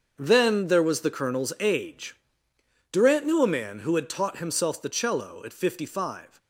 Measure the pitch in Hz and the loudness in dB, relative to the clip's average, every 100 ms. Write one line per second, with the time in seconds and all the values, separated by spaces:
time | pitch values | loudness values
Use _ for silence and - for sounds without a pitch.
0 | _ - 139 240 233 208 180 175 160 147 | _ -10 4 6 6 2 4 4 4 0
1 | 147 - 131 131 131 - 208 160 90 - | -2 -2 -4 -2 -4 -2 -2 -2 -6 -14
2 | - _ _ _ _ _ _ _ _ 175 | -18 _ _ _ _ _ _ _ _ 4
3 | 247 294 294 320 240 143 104 104 113 165 | 6 4 2 2 2 2 -4 -8 -2 -2
4 | 139 - 196 - 170 - 165 - - - | -2 -4 -4 -4 -6 -2 -2 -4 -6 -4
5 | 240 165 95 85 113 - 180 165 151 196 | -2 -2 -6 -14 -16 -4 -4 -4 -8 -6
6 | 170 98 80 _ | -6 -8 -18 _